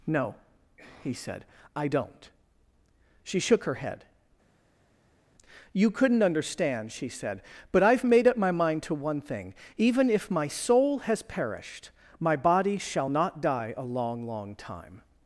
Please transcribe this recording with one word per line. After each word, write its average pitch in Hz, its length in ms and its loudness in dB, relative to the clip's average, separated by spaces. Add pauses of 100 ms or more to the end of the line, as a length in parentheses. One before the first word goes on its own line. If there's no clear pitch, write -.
"No," 135 280 -2 (680)
he 131 100 -6
said, - 320 -10 (300)
"I 151 120 -4
don't." 139 420 -4 (920)
She - 160 -2
shook - 260 4
her 139 100 -4
head. - 300 -10 (1700)
"You 208 180 4
couldn't 240 320 4
understand," 147 680 0
she - 160 -10
said. 104 340 -8 (300)
"But 180 100 6
I've 240 220 4
made 240 220 6
up 247 100 4
my 196 160 0
mind 160 320 0
to 165 100 -4
one 147 260 -4
thing; 101 340 -10 (220)
even 247 340 2
if 214 200 0
my 151 180 0
soul 262 520 2
has 220 220 -2
perished, - 680 -8 (300)
my 160 160 2
body 185 420 2
shall 139 320 -4
not 151 320 0
die 123 360 -2
a 131 60 -8
long, 120 440 -4
long 104 280 -8
time. 90 480 -16 (220)